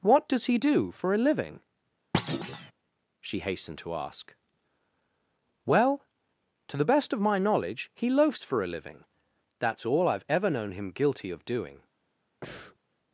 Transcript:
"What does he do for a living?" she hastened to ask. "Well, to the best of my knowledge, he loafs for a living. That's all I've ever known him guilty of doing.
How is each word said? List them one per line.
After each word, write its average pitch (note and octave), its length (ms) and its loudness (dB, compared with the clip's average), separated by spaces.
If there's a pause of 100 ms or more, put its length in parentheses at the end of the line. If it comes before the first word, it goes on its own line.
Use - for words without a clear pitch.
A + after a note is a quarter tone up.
"What B3 260 6
does B3+ 180 0
he A#3+ 120 2
do G3+ 360 2
for F#3 220 -2
a G#3 40 2
living?" G#3+ 440 0 (1600)
she - 200 -6
hastened F2 400 -6
to E2 140 -10
ask. C#2+ 400 -10 (1300)
"Well, A#3+ 400 4 (640)
to - 80 -8
the C#3+ 80 2
best C4 280 2
of B3 80 -2
my G#3 180 2
knowledge, C3+ 560 0
he A#3+ 160 -2
loafs C#4+ 340 2
for A#2 180 0
a F2+ 60 -2
living. D#2 360 -10 (560)
That's A2+ 240 -2
all D#3 240 2
I've G2+ 200 -2
ever F3+ 220 2
known A2 220 -2
him F#2+ 180 -6
guilty C3 400 -2
of E2 140 -8
doing. E2 380 -6 (1300)